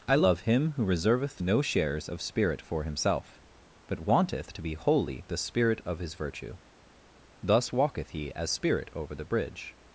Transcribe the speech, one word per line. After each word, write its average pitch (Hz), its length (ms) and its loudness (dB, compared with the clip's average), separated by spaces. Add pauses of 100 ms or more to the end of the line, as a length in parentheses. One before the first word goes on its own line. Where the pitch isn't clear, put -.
I 131 80 6
love 92 260 4
him 139 320 2
who 135 120 0
reserveth 101 580 2
no 95 220 2
shares 78 480 0
of 87 120 -6
spirit 90 400 0
for 80 220 -4
himself, 78 580 -2 (460)
but - 140 -6
wanteth 101 520 0
to - 80 -12
be 78 120 -4
wholly 78 540 0
the 85 100 -6
spirit 117 480 0
of 85 140 -4
his 82 160 -8
virtue: 69 420 -8 (840)
thus 107 300 2
walketh 127 380 0
he 73 240 -6
as 82 180 -4
spirit 123 420 -2
over 76 220 -8
the 76 100 -8
bridge. - 520 -4 (160)